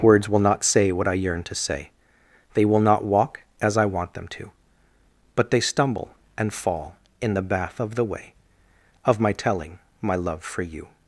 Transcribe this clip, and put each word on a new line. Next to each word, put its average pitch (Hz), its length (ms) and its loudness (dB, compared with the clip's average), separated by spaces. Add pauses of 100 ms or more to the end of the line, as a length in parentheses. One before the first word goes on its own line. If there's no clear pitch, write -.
Words 104 280 6
will 104 100 2
not 101 240 2
say 101 280 2
what 92 160 -2
I 92 60 0
yearn 92 300 -2
to - 120 -12
say - 360 -6 (600)
They 107 120 4
will 107 140 4
not 107 240 4
walk 104 360 0 (220)
as 107 160 0
I 107 80 2
want 90 280 -4
them 87 160 -12
to, - 220 -16 (840)
But - 160 0
they 120 100 2
stumble - 540 -2 (220)
and 110 160 -2
fall 80 440 -6 (240)
in 113 120 -2
the 98 80 0
bath 92 380 -4
of 110 160 -6
the 120 100 0
way - 280 -10 (720)
Of 117 140 4
my 107 140 2
telling 90 460 -4 (220)
my 98 140 0
love 87 280 -4
for - 200 -8
you. 80 260 -12 (180)